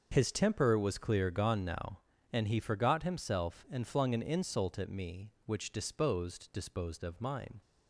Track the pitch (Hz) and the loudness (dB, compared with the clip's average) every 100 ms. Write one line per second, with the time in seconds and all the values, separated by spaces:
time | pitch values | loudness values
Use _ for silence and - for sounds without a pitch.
0 | _ 143 120 - 202 214 131 110 101 - | _ 2 2 2 2 4 4 6 4 0
1 | - 104 92 85 107 107 92 85 - 95 | 2 2 4 2 2 2 -2 -4 -6 -10
2 | _ _ _ 120 104 110 - 104 120 156 | _ _ _ -2 2 0 0 2 2 2
3 | 165 180 - 95 85 - - 139 120 143 | 0 -4 -2 0 0 -6 -8 -6 -2 2
4 | 131 117 - 170 185 120 92 - 92 95 | 2 2 0 -2 0 0 0 -2 -6 -4
5 | 87 92 107 _ - 107 - 110 - - | -6 -8 -14 _ -4 -4 -2 -6 -6 0
6 | 151 90 87 - - - - - 85 82 | 0 2 -2 -8 -10 -8 -6 -4 -6 -6
7 | 87 82 123 139 101 107 _ _ | -8 -6 -6 -4 -8 -14 _ _